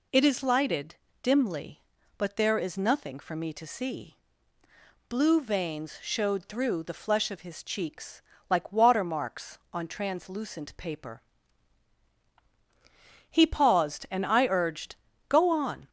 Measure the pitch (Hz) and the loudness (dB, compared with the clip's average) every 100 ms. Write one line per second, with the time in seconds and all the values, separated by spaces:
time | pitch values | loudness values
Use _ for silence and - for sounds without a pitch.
0 | _ 262 285 254 262 247 285 151 151 - | _ 4 4 2 0 2 2 -2 -4 -18
1 | _ _ 247 285 226 156 - - _ _ | _ _ 2 2 2 -4 -8 -16 _ _
2 | _ _ 202 - 214 220 180 190 196 294 | _ _ -4 0 0 2 -2 -2 0 0
3 | 147 131 - 160 160 151 156 - 262 160 | -2 -12 -10 -6 -6 -8 -14 -8 -8 -8
4 | - _ _ _ _ _ _ _ - _ | -12 _ _ _ _ _ _ _ -20 _
5 | _ 240 311 330 226 202 170 151 156 - | _ 2 4 4 2 0 0 -4 -8 -10
6 | - - 208 196 - 220 262 175 165 160 | -6 -2 0 0 -4 -4 -2 -2 -4 -8
7 | - 214 - 196 175 156 - - 160 - | 0 0 0 -8 -12 -14 -10 -6 -6 -8
8 | - - _ _ _ 180 - 214 233 233 | -18 -18 _ _ _ -2 0 4 6 6
9 | 175 156 123 - - - _ 175 170 - | 0 -2 -4 -8 -18 -20 _ -8 -8 -6
10 | 196 185 - 190 220 - 147 - 175 151 | -4 -4 -8 -8 -8 -10 -12 -10 -8 -8
11 | 127 113 _ _ _ _ _ _ _ _ | -10 -14 _ _ _ _ _ _ _ _
12 | _ _ _ _ _ _ _ _ _ _ | _ _ _ _ _ _ _ _ _ _
13 | - - _ - 320 - 277 185 151 - | -20 -20 _ 4 4 6 4 6 2 -4
14 | - 190 196 226 254 185 170 160 - - | -8 -4 0 2 4 2 0 -4 -14 -16
15 | _ _ _ 294 359 320 262 135 139 | _ _ _ 4 4 2 -2 -6 -12